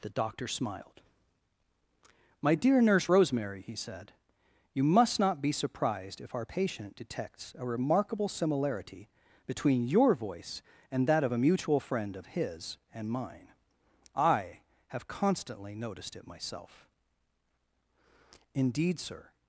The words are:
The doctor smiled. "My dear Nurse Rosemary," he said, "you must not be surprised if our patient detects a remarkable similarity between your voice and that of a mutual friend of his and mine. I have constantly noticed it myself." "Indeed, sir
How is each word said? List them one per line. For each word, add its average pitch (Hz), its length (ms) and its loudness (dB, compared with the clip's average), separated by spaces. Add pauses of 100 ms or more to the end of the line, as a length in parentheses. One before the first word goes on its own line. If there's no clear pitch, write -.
The 110 80 -10
doctor 113 380 -4
smiled. - 560 -10 (1400)
"My 151 140 4
dear 254 260 6
Nurse 202 300 6
Rosemary," 117 520 4
he 117 140 -12
said, 104 380 -12 (600)
"you 135 120 2
must 220 340 6
not 190 220 2
be 143 100 0
surprised 107 720 -4
if 117 140 -10
our 113 100 -4
patient 143 540 -6
detects - 640 -10
a 127 60 -8
remarkable 160 640 2
similarity 139 800 -4 (380)
between 127 420 2
your 220 260 6
voice 101 480 -8 (280)
and 131 180 2
that 156 160 4
of 123 80 0
a 120 80 0
mutual 147 400 2
friend 101 380 -4
of 92 100 -14
his 95 500 -6 (160)
and 110 180 -8
mine. 117 420 -8 (600)
I 110 480 0 (260)
have - 180 -8
constantly 104 680 -4
noticed 110 420 -10
it 90 100 -16
myself." - 640 -14 (1600)
"Indeed, 143 460 0
sir - 360 -14 (140)